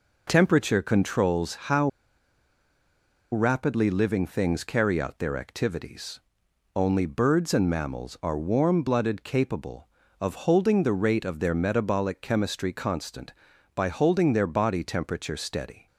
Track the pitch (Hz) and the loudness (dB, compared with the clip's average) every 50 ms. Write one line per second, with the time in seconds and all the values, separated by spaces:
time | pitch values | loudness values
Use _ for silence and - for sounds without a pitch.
0 | _ _ _ _ _ - - 165 190 - 165 147 - - 117 98 - - 113 101 | _ _ _ _ _ 2 4 4 6 6 4 2 4 4 0 0 2 2 2 2
1 | 92 - - 127 101 90 87 85 85 - - - - - 143 143 147 143 _ _ | 2 2 2 2 2 2 2 0 -2 -4 -6 -12 -4 0 0 2 2 0 _ _
2 | _ _ _ _ _ _ _ _ _ _ _ _ _ _ _ _ _ _ _ _ | _ _ _ _ _ _ _ _ _ _ _ _ _ _ _ _ _ _ _ _
3 | _ _ _ _ _ _ 120 110 110 120 131 127 - 147 113 113 110 104 90 92 | _ _ _ _ _ _ 0 2 2 2 2 0 0 -2 0 2 2 2 2 2
4 | 110 101 110 98 90 - - 104 98 87 85 78 - - - 120 110 104 92 80 | 2 2 2 0 -2 -2 -2 0 0 2 0 0 -4 -2 0 2 2 2 2 0
5 | 69 65 - _ 87 78 69 65 65 - _ - 123 110 85 82 - - - - | -2 -4 -6 _ -4 -4 -4 -4 -8 -10 _ -4 -4 -4 -4 -6 -10 -12 -16 -14
6 | - - - - _ _ _ _ _ _ _ _ _ _ _ 95 95 95 95 98 | -14 -14 -14 -16 _ _ _ _ _ _ _ _ _ _ _ 0 2 2 2 2
7 | 92 78 71 104 117 135 151 175 170 - - 123 95 87 82 80 76 69 65 60 | 0 -2 0 0 2 2 2 2 0 0 2 2 2 2 2 0 -2 -4 -6 -8
8 | 62 - - - - 85 78 76 78 87 110 131 151 170 180 175 135 127 123 120 | -10 -12 -12 -6 -4 -4 -4 -2 -2 -2 0 2 2 2 2 2 0 0 0 0
9 | 107 113 104 104 _ - - 131 131 - - 80 71 71 60 62 - _ _ _ | 0 -2 -4 -4 _ -4 -2 -2 0 0 -4 -8 -8 -12 -14 -14 -18 _ _ _
10 | _ _ _ _ 98 95 - - - - 165 190 185 220 214 202 160 127 104 92 | _ _ _ _ -4 -4 -4 -2 2 4 4 4 4 4 2 2 2 2 0 2
11 | 101 110 110 110 - 95 82 78 92 85 85 85 90 98 107 117 107 98 101 98 | 2 2 2 0 -2 -4 -4 -2 -2 0 0 2 0 2 0 0 0 0 0 0
12 | 98 98 90 _ - - 117 107 104 95 - - - 92 90 - - 107 90 78 | 0 -2 -4 _ -4 -2 0 0 0 -2 -4 -4 -4 -6 -4 -4 -4 -4 -4 -4
13 | - - - 64 62 - - _ _ _ _ _ _ _ _ - 95 92 82 - | -6 -10 -14 -14 -16 -16 -20 _ _ _ _ _ _ _ _ -2 -2 -2 0 0
14 | 147 165 180 190 180 151 117 110 101 85 76 107 107 113 95 87 80 - - 90 | 0 2 2 2 2 2 2 2 0 0 0 0 0 0 0 -2 -4 -4 -4 -4
15 | 82 - 87 80 - - 78 - - - - 80 64 - - - _ _ _ | -4 -4 -6 -6 -6 -8 -8 -8 -8 -8 -8 -8 -8 -8 -16 -20 _ _ _